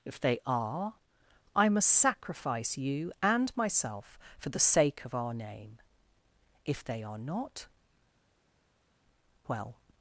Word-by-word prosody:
If - - -12
they 125 -4 +1
are, 130 - -3 0.6
I 205 +1 +6
must 210 -1 +5
sacrifice 180 - +3
you 140 +5 -4
and 235 +7 +2
myself 130 - -2 0.2
for - - -8
the - - -7
sake 145 -2 +5
of 125 - -14
our 120 -1 -4
name; 110 0 -13 0.9
if - - -5
they 115 -1 -8
are 105 0 -11
not" 185 - -8 1.8
"Well?" - - -7
135 Hz, 120 wpm, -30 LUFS, -, 1.8 s, I